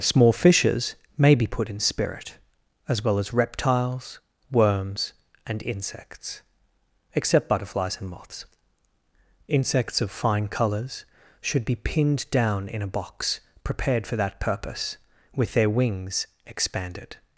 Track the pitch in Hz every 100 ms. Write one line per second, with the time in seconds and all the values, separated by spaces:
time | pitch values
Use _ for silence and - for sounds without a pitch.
0 | - 135 117 110 175 175 117 120 - -
1 | _ - 143 135 110 - 107 104 - -
2 | 95 - - - _ _ _ _ - 113
3 | 113 101 101 120 117 - 139 123 123 127
4 | - - _ _ _ 123 107 98 98 98
5 | - _ _ _ - 110 - 101 - -
6 | - - - - _ _ _ _ _ _
7 | _ 147 - 156 - 98 101 98 92 -
8 | 95 85 - - - _ _ _ _ _
9 | _ _ _ _ - 143 131 135 120 -
10 | 104 - 117 104 104 - 113 104 131 -
11 | - _ _ _ - 139 110 120 - 160
12 | 147 143 - 131 113 101 98 110 101 101
13 | - _ - - _ - - - - 120
14 | - 110 98 - - 101 73 - - -
15 | _ _ _ - 117 120 107 110 127 95
16 | 92 - - _ - - - 95 90 90
17 | - - _